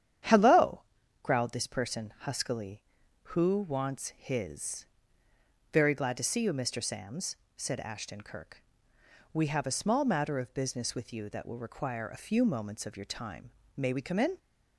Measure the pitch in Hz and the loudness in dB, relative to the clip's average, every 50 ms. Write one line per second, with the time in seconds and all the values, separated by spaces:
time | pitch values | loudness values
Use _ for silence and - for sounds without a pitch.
0 | _ _ _ _ - - 226 208 190 240 330 359 - - - - _ _ _ _ | _ _ _ _ 4 6 8 10 10 10 10 10 8 6 0 -10 _ _ _ _
1 | _ _ _ _ - - 139 120 120 120 - 123 - - - 131 123 - - 117 | _ _ _ _ 0 2 2 2 2 0 -2 -6 -6 -4 -2 -2 -2 -2 -4 -8
2 | 110 104 - - - 143 123 - - - 123 117 104 95 101 - _ _ _ _ | -8 -10 -12 -8 -6 -6 -4 -4 -2 -2 -2 -4 -4 -8 -10 -14 _ _ _ _
3 | _ _ _ _ _ - - 170 170 185 196 208 208 165 139 135 135 135 135 - | _ _ _ _ _ -4 0 2 2 4 2 0 -2 -2 -2 -2 -2 -2 -4 -6
4 | - - - - - - 135 120 98 80 71 - - - - - - _ _ _ | -10 -12 -12 -12 -6 -2 -2 -2 -2 -4 -8 -10 -8 -8 -10 -10 -14 _ _ _
5 | _ _ _ _ _ _ _ _ _ _ _ _ _ _ - 160 151 147 143 135 | _ _ _ _ _ _ _ _ _ _ _ _ _ _ 4 4 4 4 4 2
6 | 143 123 123 - 117 - - 240 233 208 151 135 123 - - 120 110 - 113 101 | -2 -4 -2 -2 -2 -2 0 0 0 0 0 0 -2 -4 -4 -4 -6 -6 -6 -8
7 | 98 98 120 175 - - - _ _ _ _ - - - 135 107 - 113 110 104 | -10 -10 -8 -8 -8 -8 -10 _ _ _ _ -10 -6 -6 -4 -6 -6 -10 -10 -10
8 | - - - 104 101 - - 90 78 _ - - _ _ _ _ _ _ _ _ | -10 -12 -12 -14 -14 -12 -12 -14 -14 _ -20 -20 _ _ _ _ _ _ _ _
9 | _ - - - - _ - 160 160 139 151 151 131 135 - - - 202 226 277 | _ -20 -20 -20 -20 _ 0 0 0 2 0 -2 -2 -2 -4 -2 0 2 2 4
10 | 302 254 185 147 147 147 147 131 127 - _ 139 135 127 - 127 117 - - 131 | 4 2 2 2 2 0 -2 -4 -4 -4 _ -2 -2 -2 -2 -4 -6 -4 -6 -6
11 | 117 - 123 113 104 104 - 113 - - 120 120 123 113 - - 151 135 120 117 | -8 -6 -8 -8 -8 -6 -8 -10 -8 -8 -8 -8 -10 -12 -8 -6 -6 -4 -4 -4
12 | 113 - - - - - 214 233 254 226 147 113 104 104 104 - - 107 - 98 | -6 -8 -8 -12 -6 0 2 4 4 4 2 0 -4 -6 -8 -8 -10 -10 -10 -10
13 | 98 - - - 123 107 85 57 - 120 - _ _ _ _ - 135 127 127 139 | -10 -10 -10 -10 -8 -10 -10 -12 -14 -18 -20 _ _ _ _ -2 -2 -2 -2 -2
14 | - - 175 196 254 339 381 - _ _ _ _ _ _ _ | -4 -2 0 2 2 0 0 -6 _ _ _ _ _ _ _